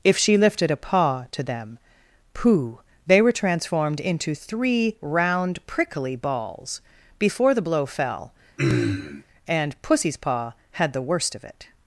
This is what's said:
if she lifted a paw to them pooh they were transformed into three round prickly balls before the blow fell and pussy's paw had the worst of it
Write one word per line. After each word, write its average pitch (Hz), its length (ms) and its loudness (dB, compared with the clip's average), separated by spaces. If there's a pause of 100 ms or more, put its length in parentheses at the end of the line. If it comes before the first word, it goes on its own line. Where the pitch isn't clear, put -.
if 190 140 4
she - 180 4
lifted 202 360 4
a 143 60 0
paw 139 540 0
to - 120 -6
them 117 340 -8 (560)
pooh 143 460 2 (260)
they 190 160 6
were 233 100 6
transformed 160 680 -2
into 165 340 -2
three 226 680 -2
round 175 680 0
prickly 135 480 -4
balls 120 680 -6 (360)
before 240 360 4
the 214 140 0
blow 156 180 0
fell 127 480 -6 (1160)
and 151 360 -2
pussy's 226 340 0
paw 120 380 -4 (160)
had 151 220 -2
the 131 100 -4
worst 156 320 -2
of - 100 -16
it - 220 -20 (200)